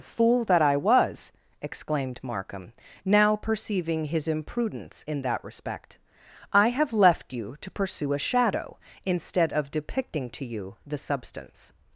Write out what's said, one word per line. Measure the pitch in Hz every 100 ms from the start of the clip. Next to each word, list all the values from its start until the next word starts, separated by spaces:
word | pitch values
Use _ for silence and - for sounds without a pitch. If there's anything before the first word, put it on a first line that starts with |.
"Fool | - - 233 247
that | 214 175
I | 151 143
was!" | 180 247 117 - - _ _ _
exclaimed | 151 - - 151 131 123
Markham, | 131 107 - 95 92 - - -
now | 190 208 208
perceiving | 214 220 220 - 196 165 160
his | 151 160 156
imprudence | 156 151 - 226 131 82 -
in | - 147
that | 127 117
respect: | 110 - 123 104 - - _ _ - - -
"I | 202 220
have | 240 285
left | 220 190 160 -
you | 123 104 139
to | -
pursue | - 190 - 139
a | 143
shadow, | - 247 233 151 - - - -
instead | - 180 - 185 165
of | 151 139
depicting | 156 - - - 147 123
to | -
you | 127 110 95 - 147
the | 143
substance. | - 139 - - 67 - - - _